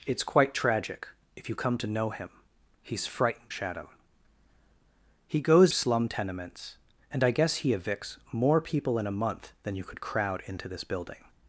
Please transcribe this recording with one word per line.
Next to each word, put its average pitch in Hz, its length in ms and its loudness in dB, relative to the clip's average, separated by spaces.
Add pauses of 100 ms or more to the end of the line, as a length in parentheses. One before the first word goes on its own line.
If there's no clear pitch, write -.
It's 131 160 -2
quite 139 320 4
tragic, - 520 0 (280)
if - 120 -12
you 113 60 -4
come 123 240 0
to 113 80 -4
know 110 240 -2
him, 95 200 -8 (520)
he's - 240 -6
frightened - 480 -2
shadow. 87 400 -8 (1400)
He 151 140 -2
goes 165 320 8
slum 117 360 2
tenements, 92 680 -6 (340)
and 127 120 0
I 127 80 6
guess 156 260 2
he 127 160 2
evicts 101 440 -4 (140)
more 139 300 4
people 139 380 0
in 104 80 -2
a 98 120 -2
month 107 340 -4 (100)
than 101 120 -4
you 95 80 -6
could - 160 -12
crowd 101 460 -2
into 95 240 -10
this 92 140 -10
building!" - 420 -8 (240)